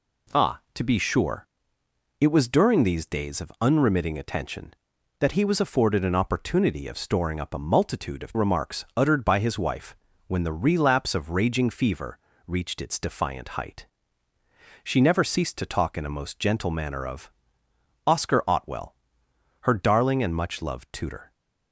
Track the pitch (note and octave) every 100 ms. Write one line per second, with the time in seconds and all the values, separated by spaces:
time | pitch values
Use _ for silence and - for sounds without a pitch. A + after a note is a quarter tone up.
0 | _ _ _ D3 F2+ - _ - B2 A2+
1 | - C3 D#2 A1 _ _ _ _ _ _
2 | _ _ D3+ D#3 A#2+ C#3+ A3 G#3+ G2+ E2
3 | - D2 D2 C#2+ D#2+ - A#2 D#3 B2+ F2+
4 | E2 D2+ - D#2+ C2+ - - _ _ _
5 | _ _ C#3 D#3+ G3+ G3+ G3 C#3 A2 G2+
6 | F#2 F2+ F#2+ - - F3+ F#3 D2 C#2 -
7 | - G2 E2 D#2 D2 D2 D2+ C3 - -
8 | - C#2 - A2+ G2+ E2+ - - - -
9 | C#3 D3 G#2 G2 A2+ G#2+ D#2+ B1 - -
10 | _ _ _ F#2 E2 D#2+ B2+ F3 C#3+ C3
11 | - F#2 D2+ F2 A#2 A#2+ B2 - A#2+ F2+
12 | B1+ - _ _ - F2+ F2 - C#2+ -
13 | D#2+ - C#2+ C2 - - - - - _
14 | _ _ _ _ _ _ - - - C3
15 | C3+ F3+ D#3 - - - - - E2+ -
16 | D2+ D2 C#2+ - G#2 G#2+ F#2 D#2+ D2+ C2+
17 | C2 C2 - _ _ _ _ _ _ _
18 | - D#3+ - B2+ - F2+ - A#1+ - _
19 | _ _ _ _ _ _ - A2 A2 A2
20 | C3 C3+ G2+ E2 E2+ - D2+ B1+ - -
21 | D#2+ A1 - _ _ _ _